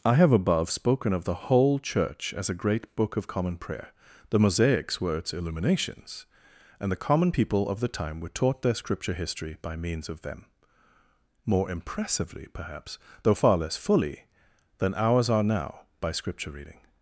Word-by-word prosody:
I 115 +1 +5
have 175 0 +8
above 90 -7 +4
spoken 120 -4 +1
of 90 -1 -3
the 90 0 -5
whole 135 +2 +6
church 140 - -2
as - - -4
a 95 - -2
great 105 +5 -2
Book 110 0 -1
of 105 - -3
Common 90 -2 -3
Prayer; - - -10 0.4
the 110 - +4
mosaics 110 +5 +4
were 90 -4 -1
its 80 - -4
illuminations, 85 - -3 0.5
and 100 -1 -3
the 95 - -4
common 165 +5 +4
people 110 - +1
of 100 +3 -4
the 120 - 0
time 80 -4 -7
were 85 - -8
taught 130 +4 0
their 120 -2 +2
Scripture - - -4
history 80 -1 -6
by 80 - -7
means 80 -2 -6
of 80 0 -10
them, - - -11 1.0
more 95 0 +1
impressively 90 -3 -4
perhaps, - - -12 0.2
though - - +6
far - - +5
less 80 -1 -3
fully, - - 0 0.5
than 95 0 0
ours 120 +3 +3
are 110 -1 +4
now 105 0 -2
by - - -3
Scripture - - -5
reading. 70 0 -17
100 Hz, 175 wpm, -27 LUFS, 85-120 Hz, 1.0 s, have